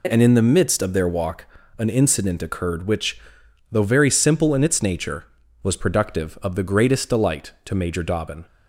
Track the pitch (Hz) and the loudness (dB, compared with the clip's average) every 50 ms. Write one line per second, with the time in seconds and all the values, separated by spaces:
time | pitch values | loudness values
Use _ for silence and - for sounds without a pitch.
0 | - - 113 117 120 120 123 117 110 117 135 185 - - - - 101 92 92 98 | -4 0 2 4 6 6 6 6 6 4 4 4 2 2 0 -2 -2 -2 0 0
1 | 90 87 87 85 82 82 82 - - - - - - _ - - 113 110 113 131 | 0 0 0 -2 -2 -4 -6 -10 -18 -20 -20 -20 -20 _ -8 -4 -4 0 2 2
2 | 139 139 - - 98 98 87 82 85 80 - - 90 87 85 82 90 101 107 104 | 2 4 2 0 -2 -2 -4 -4 -6 -8 -8 -6 -4 -4 -4 -4 -2 -2 -2 -2
3 | - - - - - - - _ - - _ _ _ _ - 110 104 98 120 139 | -2 -8 -10 -10 -20 -20 -20 _ -20 -20 _ _ _ _ 0 0 0 2 2 4
4 | 151 131 - - - 151 156 156 165 151 143 135 139 147 - - 113 98 87 80 | 4 2 2 2 2 2 2 2 2 0 2 2 0 0 0 -2 -2 -2 -4 -4
5 | - - 71 78 - _ _ _ _ _ _ _ - 98 92 - - 101 87 107 | -6 -8 -8 -10 -12 _ _ _ _ _ _ _ -4 -4 -4 -2 -4 -2 0 0
6 | 104 - - - 78 80 - - - 98 90 101 95 92 98 104 117 127 135 131 | -2 -2 -4 -6 -6 -6 -10 -8 -8 -6 -4 -4 -4 0 2 2 4 2 2 -2
7 | - - 123 110 107 90 80 73 - - - _ _ - - 95 90 87 85 92 | -2 -2 0 0 0 0 -2 -4 -10 -18 -20 _ _ -6 -4 -2 -2 -2 -4 -4
8 | 82 87 90 82 80 - 73 82 82 _ _ _ _ | -4 -4 -4 -4 -6 -10 -12 -16 -18 _ _ _ _